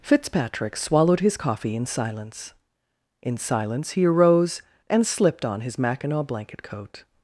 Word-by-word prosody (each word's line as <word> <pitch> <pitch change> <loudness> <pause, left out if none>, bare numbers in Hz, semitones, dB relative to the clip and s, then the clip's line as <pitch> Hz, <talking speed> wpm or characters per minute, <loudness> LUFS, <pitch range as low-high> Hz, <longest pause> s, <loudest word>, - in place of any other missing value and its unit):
FitzPatrick 170 - 0
swallowed 160 +3 +3
his 210 +2 +2
coffee 110 0 -4
in 120 +2 -4
silence. 110 -4 -7 0.7
In 125 -1 -4
silence 115 +10 -3
he 185 -2 +2
arose 170 0 +5 0.3
and 225 +2 +3
slipped 180 -6 +1
on 110 -3 -4
his 125 +1 -8
mackinaw 140 +4 -2
blanket 120 -6 -10
coat. 105 -1 -14
130 Hz, 140 wpm, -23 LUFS, 110-175 Hz, 0.7 s, arose